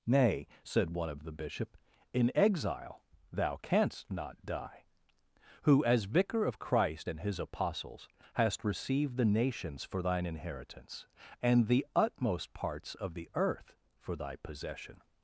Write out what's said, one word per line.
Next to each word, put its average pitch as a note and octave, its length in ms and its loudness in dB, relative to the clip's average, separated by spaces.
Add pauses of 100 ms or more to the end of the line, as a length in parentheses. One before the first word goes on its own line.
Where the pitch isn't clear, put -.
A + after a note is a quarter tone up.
Nay,' A#2 400 4 (160)
said E2+ 320 0
one E2+ 140 0
of D2 140 -8
the D#2+ 80 -6
bishop,' D2+ 460 -6 (340)
in B2 220 4
exile C3 680 0 (280)
thou D#2+ 260 0
canst - 520 0
not D#2 360 -6
die, - 400 -8 (800)
who C#3+ 220 6
as A#2 200 4
vicar F#3+ 400 0
of B2+ 140 -2
Christ F#2 500 0
and D#2+ 120 -4
His F#2+ 180 -2
Apostles, E2 720 -6 (260)
hast A2+ 300 0
received C3 540 0
the B2 80 2
nations G#2+ 580 0
for F#2 180 -4
thine F2+ 240 0
inheritance, D2+ 800 -8 (360)
and A#2+ 260 4
the B2 260 4
utmost C3 600 0
parts D#2 400 -6
of F#2 200 -6
the E2+ 200 -8
earth - 420 -4 (220)
for F2 180 -6
thy C#2+ 200 -8
possession.' - 680 -10 (220)